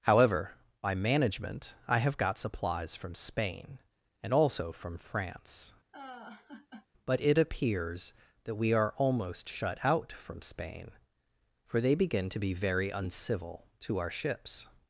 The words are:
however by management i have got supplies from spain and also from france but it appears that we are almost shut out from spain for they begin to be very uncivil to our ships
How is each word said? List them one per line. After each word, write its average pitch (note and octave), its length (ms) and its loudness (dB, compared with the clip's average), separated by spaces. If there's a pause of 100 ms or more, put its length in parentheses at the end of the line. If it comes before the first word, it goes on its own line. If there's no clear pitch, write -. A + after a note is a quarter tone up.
however G#2+ 520 6 (280)
by G2 140 0
management A2+ 800 0 (120)
i A#2+ 120 4
have C3 180 2
got F#2+ 220 2
supplies E2+ 580 -2
from F2+ 180 -10
spain G2 680 -2 (440)
and G#2+ 100 -2
also C3 380 4
from E2+ 260 -10
france - 760 -6 (1300)
but B2+ 160 0
it D3 180 4
appears F#2 760 0 (320)
that A2 100 -6
we A2+ 160 2
are G#2+ 240 4
almost A#2+ 540 0
shut - 320 -4
out D3 300 0
from - 280 -12
spain - 520 -6 (760)
for A#2 140 0
they C3 160 4
begin A2 320 2
to A2 100 -4
be G2 140 0
very F#2+ 380 2
uncivil F2+ 760 -2 (140)
to G2+ 180 -2
our F2 120 -2
ships - 580 -4 (200)